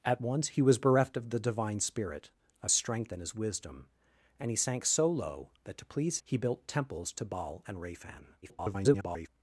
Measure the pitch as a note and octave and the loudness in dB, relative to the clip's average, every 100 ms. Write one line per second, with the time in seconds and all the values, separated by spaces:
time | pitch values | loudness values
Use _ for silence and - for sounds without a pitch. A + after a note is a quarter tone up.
0 | - B2 A#2+ C#3 D3+ - C3+ B2 C3+ C3 | 2 2 2 -2 0 4 6 8 8 6
1 | B2+ B2+ A#2 A#2 A#2+ A2 G#2+ G#2 - - | 4 -2 -4 -2 0 0 -2 -2 -2 -2
2 | F#2+ D2 - _ _ _ - - - A#2 | -4 -6 -12 _ _ _ 0 0 0 -4
3 | A2+ F2+ E2+ A2 A2 F#2 D#2+ C#2 C2 _ | -4 -8 -8 -4 -4 -4 -10 -14 -18 _
4 | _ _ _ _ A#2 A2 - B2 - - | _ _ _ _ -4 0 0 0 0 2
5 | D#3+ E3 D#2+ C#2 C2 _ - - - C#3+ | 2 2 -4 -8 -14 _ -16 -16 -8 -4
6 | D#3+ - - B2+ A#2+ - - D3 C3+ E2 | -2 -4 -4 -2 0 -4 -4 -4 -4 -6
7 | F2 - G2+ F#2 D#2+ D2+ - F#2 F2 E2+ | -8 -8 -8 -6 -6 -10 -10 -10 -10 -12
8 | - - - _ F#2 - A2 G2 G2 C#3 | -16 -18 -20 _ -20 -6 -4 4 4 4
9 | F#2 E2 E2 _ | 2 -6 -8 _